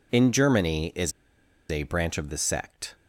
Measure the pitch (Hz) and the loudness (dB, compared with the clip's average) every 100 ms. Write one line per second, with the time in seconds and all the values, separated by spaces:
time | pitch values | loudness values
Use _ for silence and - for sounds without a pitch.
0 | _ 120 127 123 139 117 85 80 80 - | _ 4 4 4 4 4 2 -2 -4 -4
1 | 87 - _ _ _ _ - 76 71 87 | -6 -6 _ _ _ _ -6 -6 -2 -2
2 | 82 - 73 76 - 78 - _ - - | -2 -4 -8 -6 -4 -4 -8 _ -16 -16